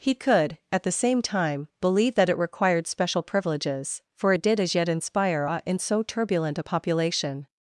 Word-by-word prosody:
He 270 -1 +1
could, 165 - +2
at 190 -1 +1
the 185 0 -2
same 245 +6 +2
time, 160 -10 -2
believe 205 +7 +2
that 195 -3 +5
it 180 - +2
required 170 0 +1
special 180 -1 0
privileges, 150 -7 -3
for 195 -1 +3
it 180 -3 +2
did 215 +1 +3
as 180 -4 +1
yet 175 -1 +1
inspire 165 -2 0
awe 165 +3 -2
in 185 0 -2
so 215 +3 0
turbulent 185 -10 -2
a - - -2
population. 165 -4 -2
180 Hz, 190 wpm, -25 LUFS, 165-200 Hz, -, that